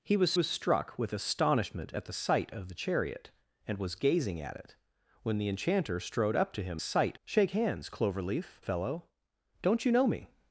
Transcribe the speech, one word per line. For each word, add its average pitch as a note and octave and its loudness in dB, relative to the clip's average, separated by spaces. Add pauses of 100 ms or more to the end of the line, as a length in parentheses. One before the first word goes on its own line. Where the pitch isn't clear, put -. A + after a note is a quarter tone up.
He G#3 2
was F#3 4
was E3+ 2
struck - 0
with A2+ -2
astonishment G#2+ 0
at - -4
the G#2+ -10
sight - 0
of F#2+ -8
the F2+ -12
chariot, A2 -4 (360)
and G#2 -2
was F#2+ -4
gazing C3+ 0
at C#2+ -8
it, - -16 (460)
when A2 0
the G#2 0
Enchanter G2+ 0
strode A2 0
up F#3 2
to G2 -4
him, E2+ -4
sight: - 0
'Shake G3+ 2
hands, D#3 -2
Cloverleaf, G2 -2
fellow! G#2 -4 (520)
Don't A3 2
you B3 6
know B3 6
me? G2+ -2 (180)